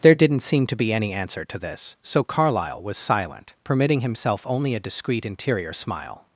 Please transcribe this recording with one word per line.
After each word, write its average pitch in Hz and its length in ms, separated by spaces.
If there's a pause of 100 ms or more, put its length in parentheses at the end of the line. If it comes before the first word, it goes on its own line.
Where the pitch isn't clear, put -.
There 160 140
didn't 151 240
seem 139 280
to - 80
be 110 160
any 107 220
answer 95 320
to - 140
this, 80 420
so - 220
Carlyle 92 580
was 98 160
silent, 87 560 (100)
permitting 139 380
himself 113 460
only 131 260
a 113 60
discreet - 460
interior 95 480
smile. 73 520 (100)